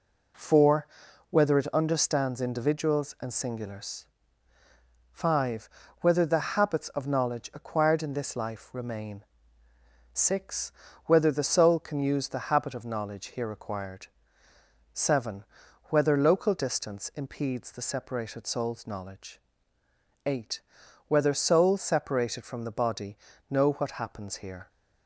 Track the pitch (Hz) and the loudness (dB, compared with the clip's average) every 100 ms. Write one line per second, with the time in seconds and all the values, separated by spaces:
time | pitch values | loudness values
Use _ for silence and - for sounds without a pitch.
0 | _ _ _ - - 151 147 151 - - | _ _ _ -20 4 6 8 4 -2 -20
1 | - - _ 160 147 143 131 156 160 160 | -20 -20 _ 2 4 4 2 0 0 0
2 | - 143 135 123 123 120 127 151 156 147 | 0 0 0 -2 -4 0 0 0 0 0
3 | 139 - 127 - 127 113 101 101 - - | -2 -8 -8 -6 -6 -6 -8 -10 -12 -14
4 | - _ _ _ _ _ _ _ _ _ | -18 _ _ _ _ _ _ _ _ _
5 | _ - 165 151 127 113 - - - _ | _ -4 0 2 0 -4 -10 -20 -20 _
6 | 170 175 160 160 - - 208 156 - 143 | 2 4 4 2 0 0 2 0 -4 -6
7 | 135 135 123 120 - - - 160 156 160 | 0 0 0 -4 -10 -16 -4 2 4 4
8 | 156 139 139 123 113 113 - 127 120 110 | 0 -6 -6 -6 -6 -8 -12 -8 -6 -6
9 | 107 101 _ _ _ _ _ _ _ _ | -8 -12 _ _ _ _ _ _ _ _
10 | _ - - 190 - - - _ - - | _ -4 -2 -2 -4 -10 -10 _ -20 -16
11 | - 160 151 139 139 - 170 165 - 147 | 4 6 6 2 0 6 6 6 0 -2
12 | 139 143 - 131 - 147 143 123 117 110 | 0 0 -2 -8 0 0 0 -10 -6 -6
13 | 104 101 - - 113 104 - 104 98 95 | -6 -10 -12 -6 -6 -6 -6 -6 -6 -10
14 | - _ _ _ _ _ _ _ _ - | -18 _ _ _ _ _ _ _ _ -6
15 | - 143 117 98 - - - _ _ 156 | 0 0 0 -10 -16 -20 -20 _ _ 2
16 | 147 143 147 190 220 185 131 - - 101 | 4 4 4 4 2 -2 -4 -4 -8 -12
17 | - - 139 - 143 127 - - - 131 | -12 -10 -12 -6 -4 -4 -8 -10 -6 -6
18 | - 127 113 117 - 127 117 117 - 98 | -6 -6 -6 -10 -6 -4 -4 -4 -8 -8
19 | 92 98 - - _ _ _ _ _ _ | -10 -16 -20 -20 _ _ _ _ _ _
20 | _ _ 143 131 110 - _ - - _ | _ _ -4 -4 -6 -12 _ -20 -20 _
21 | _ 151 143 143 - 165 185 196 - 156 | _ 4 4 0 4 6 6 2 0 -2
22 | - 131 120 - - 120 113 110 117 110 | 0 -2 -2 -6 -10 -8 -6 -2 -2 -2
23 | 101 104 - - _ 135 143 143 143 - | -10 -12 -20 -20 _ 2 2 0 -6 -6
24 | 113 - 101 - 98 90 - _ _ _ | -8 -8 -12 -10 -12 -12 -16 _ _ _